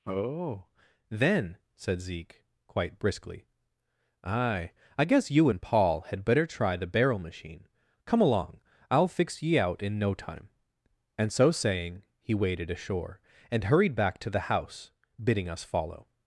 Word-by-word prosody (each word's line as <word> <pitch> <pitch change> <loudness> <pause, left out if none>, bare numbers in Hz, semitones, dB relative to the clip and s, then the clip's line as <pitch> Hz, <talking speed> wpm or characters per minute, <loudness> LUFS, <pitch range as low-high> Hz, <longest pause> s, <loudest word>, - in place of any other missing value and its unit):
Oh, 110 - -5 0.4
then, 130 - +1 0.2
said 95 -3 -4
Zeke, 90 -2 -11 0.2
quite - - -4
briskly," - - -4 0.8
aye 105 -4 -2 0.3
I 140 - +4
guess 260 - +4
you 155 0 +7
and 90 - +2
Paul 95 - +3
had 100 -1 -8
better 150 +8 +4
try 95 - -1
the 95 +1 -6
barrel 120 +5 +3
machine, 80 -2 -14 0.4
come - - +3
along, - - +2 0.3
I'll 180 - +5
fix 175 -3 -2
ye 160 -1 +4
out 90 +3 -1
in 105 +1 -3
no 100 -2 0
time;" - - -14 0.7
and, 110 0 0
so 130 +5 +6
saying, 95 - -2 0.2
he 110 - -3
waded 90 -4 -1
ashore, 90 0 -6 0.3
and 115 -3 -1
hurried 155 - +5
back 100 -4 +1
to - - -7
the - - -1
house, - - -4 0.3
bidding 100 -6 +1
us 85 - -8
follow. - - -5
105 Hz, 155 wpm, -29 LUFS, 90-135 Hz, 0.8 s, you